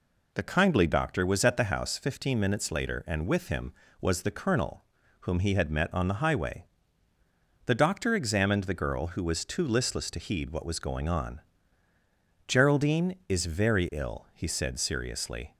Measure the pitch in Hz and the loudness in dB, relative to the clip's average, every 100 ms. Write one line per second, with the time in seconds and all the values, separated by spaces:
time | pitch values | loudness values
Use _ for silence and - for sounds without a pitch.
0 | _ _ _ - - - 196 127 85 76 | _ _ _ -6 0 4 6 6 6 4
1 | 65 - 90 98 123 - 104 64 62 - | 0 0 2 4 4 2 -2 -2 -4 -6
2 | 143 - 143 120 98 101 - 80 65 62 | -6 -4 -2 0 2 0 -2 -4 -2 -6
3 | - 78 82 175 - 67 62 - - _ | -4 -4 0 -2 -2 -4 -6 -14 -20 _
4 | 92 95 104 - - 160 76 - _ _ | -2 0 -2 -4 0 0 0 -6 _ _
5 | _ _ - 90 101 95 78 76 82 90 | _ _ -2 0 2 2 2 0 0 0
6 | 90 101 156 131 64 - - _ _ _ | 0 0 0 0 -2 -8 -18 _ _ _
7 | _ _ _ _ _ _ - 120 151 196 | _ _ _ _ _ _ -2 2 2 2
8 | 240 220 113 104 98 101 95 87 73 65 | -2 0 0 2 4 2 0 -2 -2 -2
9 | 85 101 85 82 - - 156 113 123 - | -4 -4 -2 -2 -4 -2 2 2 0 -4
10 | - 85 - 85 71 80 - 82 - 65 | -6 -10 -4 -4 -2 -6 -6 -6 -4 -4
11 | 78 85 58 62 _ _ _ _ _ _ | -2 -2 -4 -10 _ _ _ _ _ _
12 | _ _ _ _ - 127 143 143 147 160 | _ _ _ _ 0 4 6 4 2 2
13 | 180 185 - 92 87 80 110 104 87 73 | 0 -4 -4 -2 -2 0 2 2 0 -2
14 | 64 55 - - 90 - 67 64 - 71 | -6 -8 -16 -8 -6 -2 -4 -2 -4 -4
15 | 60 58 - 58 58 | -6 -8 -8 -8 -10